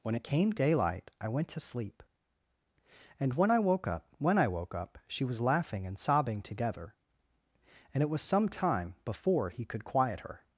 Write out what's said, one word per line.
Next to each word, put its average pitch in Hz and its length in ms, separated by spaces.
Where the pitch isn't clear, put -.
"When 113 140
it 117 100
came 185 300
daylight 127 580
I - 60
went 135 220
to - 120
sleep. - 440
And 131 160
when 185 160
I 233 80
woke 190 300
up 87 180
when 185 200
I 139 80
woke 87 260
up" - 240
She - 160
was 120 160
laughing 123 440
and 95 140
sobbing 131 420
together 107 540
and 135 80
it 151 80
was 151 140
some 202 260
time 92 460
before 120 440
he 120 160
could - 180
quiet 127 380
her. - 240